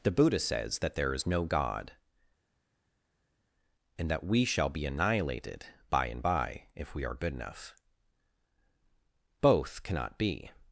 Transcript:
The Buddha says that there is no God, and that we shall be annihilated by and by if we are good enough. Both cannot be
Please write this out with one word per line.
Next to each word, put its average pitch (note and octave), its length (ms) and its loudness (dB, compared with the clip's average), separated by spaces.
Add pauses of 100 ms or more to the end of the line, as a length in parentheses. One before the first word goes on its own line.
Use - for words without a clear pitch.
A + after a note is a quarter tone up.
The G#2 80 4
Buddha A#2+ 280 6
says A1+ 400 -2
that - 160 -2
there C2+ 180 2
is C2+ 140 -2
no F2 180 2
God, C2 480 -2 (2000)
and E2 120 -2
that D#2 140 -2
we A#2+ 200 4
shall D2+ 240 0
be D2 160 -4
annihilated D2 800 -2 (220)
by C2 180 2
and A#1+ 160 -8
by D#2+ 420 0 (120)
if - 200 -10
we C#2 100 -4
are A#1+ 100 -4
good E2 180 -2
enough. - 420 -12 (1700)
Both F#2 440 4
cannot C#2+ 340 -4
be G#2 340 -2 (200)